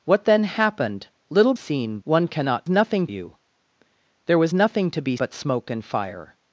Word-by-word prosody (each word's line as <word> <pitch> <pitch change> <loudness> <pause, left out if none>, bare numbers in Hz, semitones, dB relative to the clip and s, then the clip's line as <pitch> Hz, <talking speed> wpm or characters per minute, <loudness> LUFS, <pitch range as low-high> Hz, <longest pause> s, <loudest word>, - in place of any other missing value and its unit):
What 195 +4 +2
then 215 -1 +5
happened, 205 - -1 0.2
little 215 +6 +5
seen, 130 - -5
one 165 +2 +3
cannot 145 -4 -3
nothing 205 -1 +2
you. 95 - -11 0.9
There 170 0 +4
was 165 +2 +2
nothing 205 -1 +2
to 155 - -5
be 130 -3 -3
but 130 0 -4
smoke 130 -3 -4
and 115 -2 -6
fire. - - -7
165 Hz, 165 wpm, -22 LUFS, 130-210 Hz, 0.9 s, then